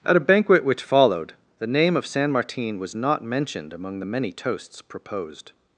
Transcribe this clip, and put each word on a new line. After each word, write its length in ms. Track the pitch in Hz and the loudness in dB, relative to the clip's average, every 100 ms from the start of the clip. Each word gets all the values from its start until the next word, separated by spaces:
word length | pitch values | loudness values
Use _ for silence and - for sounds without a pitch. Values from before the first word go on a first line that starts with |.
At 120 | - | 4
a 40 | 175 | 2
banquet 460 | 143 196 208 175 | 4 2 6 4
which 160 | 135 123 | 4 -4
followed, 520 | - 139 127 87 78 - _ _ | 2 6 6 4 -6 -14 _ _
the 80 | 113 | -2
name 280 | 139 170 | 2 2
of 120 | 160 - | 2 -2
San 240 | 139 143 | -2 0
Martin 480 | 131 113 - 113 101 | 0 -2 -6 -6 -4
was 160 | 92 | -6
not 280 | 110 131 151 | -4 -2 -2
mentioned 480 | 113 127 143 90 78 | -2 -4 -4 -6 -10
among 280 | 85 95 98 | -10 -8 -8
the 60 | |
many 280 | 95 120 110 | -6 -4 -6
toasts 500 | - 127 104 - - | -6 -6 -6 -10 -20
proposed. 720 | - - - 101 80 73 - _ _ | -16 -16 -10 -10 -10 -14 -20 _ _